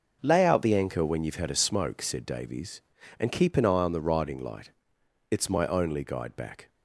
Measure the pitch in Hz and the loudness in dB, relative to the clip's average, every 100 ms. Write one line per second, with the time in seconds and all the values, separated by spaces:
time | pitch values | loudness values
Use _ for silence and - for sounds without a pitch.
0 | _ _ 135 175 180 127 110 101 95 87 | _ _ 2 4 6 4 4 2 2 0
1 | 78 80 78 - 80 71 - 104 73 - | 0 0 -2 -4 -4 -2 0 0 -2 -4
2 | - 69 60 62 60 62 92 - _ _ | -8 -8 -6 -8 -8 -10 -10 -14 _ _
3 | - - 117 - 175 151 113 92 87 85 | -20 -6 -4 2 2 4 4 4 2 0
4 | 78 80 73 65 62 53 - _ _ _ | 0 0 0 -6 -8 -10 -16 _ _ _
5 | _ _ _ 107 - 92 82 90 85 73 | _ _ _ -2 0 0 0 0 0 -2
6 | 69 64 60 - 55 - - _ | -4 -8 -8 -10 -12 -14 -20 _